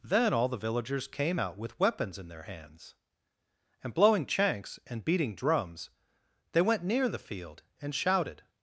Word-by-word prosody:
Then 220 +2 +3
all 120 +2 +3
the 125 -4 -6
villagers 120 +4 -2
came 160 +5 -1
out 95 - -2
with 115 +1 -9
weapons 180 - +1
in 90 -3 -12
their 80 -1 -13
hands; 80 -4 -14 0.9
and 130 -3 -6
blowing 205 -3 +6
chanks, 195 - 0
and 115 -3 -7
beating 160 - +1
drums, 110 - -1 0.6
they 165 - +5
went 215 -1 +2
near 250 +6 +2
the - - -5
field 85 -7 -11 0.2
and 145 0 -6
shouted. 185 +3 0
130 Hz, 165 wpm, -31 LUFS, -, 0.9 s, blowing